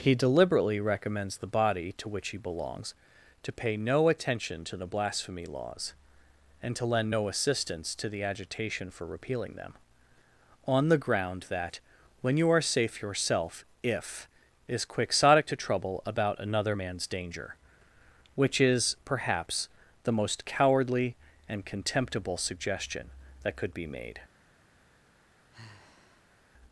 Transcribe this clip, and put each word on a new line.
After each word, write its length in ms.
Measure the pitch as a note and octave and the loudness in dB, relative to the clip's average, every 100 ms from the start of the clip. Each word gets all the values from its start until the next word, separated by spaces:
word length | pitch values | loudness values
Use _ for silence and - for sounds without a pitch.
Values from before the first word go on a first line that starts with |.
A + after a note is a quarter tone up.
He 140 | C#3 | 4
deliberately 640 | B2+ C3 C#3+ F#3 C3 F#2+ G#2 | 4 6 6 6 6 4 0
recommends 580 | G#2+ G2+ G#2+ G#2 G2 - | 0 0 -2 -4 -4 -8
the 160 | G2 | -2
body 400 | A2+ A2 F#2 E2+ - | 2 4 2 -6 -8
to 100 | A2 | -8
which 200 | G#2 - | -6 -6
he 80 | G2 | -8
belongs 560 | F2+ E2+ C#2 G1+ A2 - _ - - _ | -6 -6 -6 -8 -12 -14 _ -20 -20 _
to 80 | - | -10
pay 260 | - A#2+ G#2+ | -4 -2 -2
no 320 | A2 C#3+ E3 | 2 4 4
attention 540 | D#3 - A#2+ - E2 | 2 -2 -4 -4 -8
to 140 | E2 F#2 | -8 -8
the 100 | F2+ | -4
Blasphemy 580 | G#2 G#2 - - F2+ | -2 -2 -4 -6 -10
Laws, 480 | E2+ C#2 A#1+ - - - - - - _ _ - | -8 -8 -10 -10 -12 -12 -20 -20 -20 _ _ -10
and 120 | A#2+ | -6
to 100 | A#2+ | -2
lend 260 | A#2+ A#2 A2 | 2 2 2
no 180 | A2 G#2 | 2 0
assistance 680 | - - C3 - E2 - - | 0 0 0 -4 -6 -8 -6
to 120 | A2 | -6
the 160 | G2+ | -4
agitation 680 | G2+ F#2+ F#2+ - A2 - F2+ | -4 -6 -8 -6 -6 -6 -8
for 160 | - E2+ | -10 -10
repealing 500 | E2+ - B2+ G2 F2+ | -8 -6 -4 -4 -10
them, 180 | G1+ - _ _ _ - _ _ _ - - | -14 -16 _ _ _ -20 _ _ _ -10 2
on 220 | C3 D#3 | 4 6
the 100 | D#3+ | 4
ground 480 | B2+ G#2+ F#2 F#2 - | 4 0 0 -6 -4
that 300 | F2+ E2+ - _ - - _ | -4 -4 -8 _ -20 -20 _
when 160 | B2+ D3 | 0 4
you 120 | E3 | 4
are 120 | E3 | 4
safe 400 | - C3+ A2+ - | 4 2 0 -2
yourself 640 | G#2 G2 - G#2 E2 - - _ | -6 -4 0 0 0 -8 -20 _
if 460 | B2 G2 - - - _ _ _ - | -2 -2 -4 -14 -16 _ _ _ -6
is 160 | A#2+ - | -6 -4
Quixotic 640 | - A2+ - C#3+ D3+ - | -2 0 6 8 8 6
to 100 | C#3+ | -6
trouble 480 | - G2 F#2+ F#2+ - | 0 0 0 -4 -4
about 300 | A2 G#2 - | 0 0 -2
another 380 | G#2+ G#2+ G#2+ | 0 2 2
man's 340 | G2+ F#2 F2 - | 0 -4 -6 -6
danger; 480 | F#2 F2+ E2 B1 - - - - - - - - | -6 -6 -10 -12 -16 -20 -20 -20 -20 -20 -20 -10
which 260 | - C3+ - | 2 2 6
is, 360 | C3 B2 - - | 6 6 2 -4
perhaps, 640 | - C3 A#2+ F2+ - - - - - _ | -4 -2 0 -2 -2 -6 -6 -14 -20 _
the 100 | - | 0
most 320 | A2 G#2 - | 2 0 -2
cowardly 680 | - - C#3 C3+ B2 B2 B2 - - - - | -6 4 6 6 2 0 0 -4 -20 -20 -8
and 160 | G#2 | -8
contemptible 720 | - G2+ - C#3 B2+ A2+ F#2+ F2+ | -6 -6 0 0 0 -2 -4 -4
suggestion 760 | - F#2 - F#2+ - - B1 - - - | -4 -4 -4 -4 -4 -8 -10 -16 -20 -6
that 100 | G#2 | -6
could 180 | - F#2+ | -4 -6
be 140 | F2+ D#2+ | -4 -8
made. 320 | C2 A#1 A1+ - _ _ _ _ _ _ _ _ _ _ _ _ - A2 G2+ - - _ _ _ _ _ - - | -8 -10 -14 -18 _ _ _ _ _ _ _ _ _ _ _ _ -20 -20 -20 -20 -20 _ _ _ _ _ -20 -20